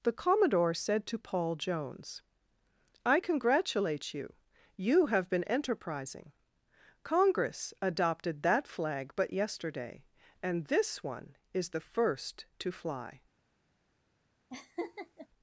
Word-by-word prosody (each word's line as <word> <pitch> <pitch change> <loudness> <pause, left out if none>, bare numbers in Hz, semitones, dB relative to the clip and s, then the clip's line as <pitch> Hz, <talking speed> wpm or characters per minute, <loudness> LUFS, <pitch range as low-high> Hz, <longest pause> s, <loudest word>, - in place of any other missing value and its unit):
The 235 - +4
commodore 325 - +4
said 210 +5 0
to 230 - -3
Paul 170 -4 -2
Jones: 160 0 -5 0.8
"I - - +7
congratulate 255 - +2
you; 140 -2 -7 0.4
you 265 - +5
have 195 -8 +2
been 180 -1 +1
enterprising. 200 - -3 0.7
Congress 375 +3 +3
adopted 170 -4 0
that 240 - +4
flag 140 -5 -4
but 190 - 0
yesterday, 160 - -4 0.4
and 170 -4 -2
this 435 0 +1
one - - -9 0.2
is 180 -2 -2
the 160 -2 -4
first 230 +7 -1
to - - -3
fly." - - -8
185 Hz, 105 wpm, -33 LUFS, 165-240 Hz, 0.8 s, I